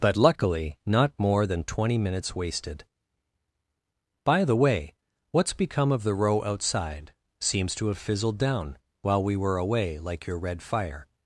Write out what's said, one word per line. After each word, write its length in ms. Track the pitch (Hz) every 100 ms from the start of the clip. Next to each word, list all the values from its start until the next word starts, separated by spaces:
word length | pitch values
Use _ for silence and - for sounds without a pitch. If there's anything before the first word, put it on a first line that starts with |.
But 160 | 104 98
luckily 600 | 143 160 98 82 78 -
not 300 | - 110 143 -
more 260 | 101 101
than 180 | 104 87
twenty 360 | - - 113 120
minutes 360 | 98 92 -
wasted. 500 | 92 85 - 85 76 - _ _ _ _ _ _ _ _ _ _ _ _ _
By 200 | - 170
the 100 | 170
way, 400 | 113 139 101 73 _ _ _ _
what's 240 | 165 -
become 380 | - 190 - 139
of 100 | 131
the 140 | 107
row 280 | 98 104 107
outside? 720 | 104 104 - 110 80 76 73 _ _ _
Seems 360 | - 101 90
to 120 | - 107
have 120 | 98
fizzled 400 | - 101 113 104
down 400 | 135 127 73 69 _ _
while 200 | 98 101
we 120 | 98
were 220 | 98 98 92
away, 420 | 92 117 92 76
like 260 | 85 87
your 140 | - 87
red 240 | 90 87
fire." 440 | - 113 90 71 - _